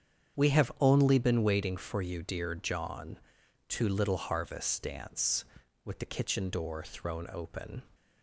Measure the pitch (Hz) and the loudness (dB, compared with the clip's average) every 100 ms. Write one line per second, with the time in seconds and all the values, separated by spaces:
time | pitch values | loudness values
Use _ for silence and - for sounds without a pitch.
0 | _ _ _ - 147 147 135 - 135 139 | _ _ _ 2 4 6 4 4 6 8
1 | 139 135 123 120 107 101 98 92 - 104 | 8 6 4 2 4 2 0 -6 -4 -4
2 | 90 90 87 90 85 85 - 87 82 - | -4 -6 -6 -4 -4 -4 -4 -4 -6 -8
3 | 80 - - _ _ _ _ - 113 98 | -10 -14 -18 _ _ _ _ -2 0 2
4 | 101 92 - 82 85 78 - - - 67 | 0 0 -2 -4 -4 -6 -4 -4 -6 -8
5 | - - - - - - _ _ - 98 | -10 -4 -2 -2 -6 -20 _ _ -10 -8
6 | - - 117 - 95 87 80 80 - - | -6 -4 -2 -2 -2 -4 -4 -6 -10 -8
7 | 85 82 - 85 82 - - 127 - _ | -6 -6 -6 -8 -8 -10 -10 -12 -12 _
8 | _ _ | _ _